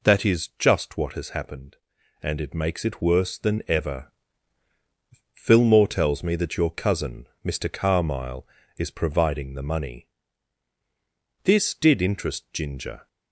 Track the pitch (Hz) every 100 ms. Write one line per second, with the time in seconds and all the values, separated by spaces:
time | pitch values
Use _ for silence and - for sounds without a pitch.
0 | - 101 104 87 - _ 135 95 - -
1 | 73 - - - - 71 69 _ _ _
2 | _ _ 76 73 73 82 80 - 113 -
3 | 85 87 92 - 110 107 - 80 73 65
4 | - _ _ _ _ _ _ _ _ _
5 | _ _ _ _ - 113 117 110 101 -
6 | 76 71 87 85 82 - 82 - 107 85
7 | 69 57 - _ 87 - - - 98 92
8 | 82 69 64 65 - _ _ - 82 -
9 | 82 80 80 73 67 67 69 80 69 60
10 | _ _ _ _ _ _ _ _ _ _
11 | _ _ _ _ - 208 - - 156 113
12 | 101 101 80 - _ - 76 67 64 53
13 | _ _ _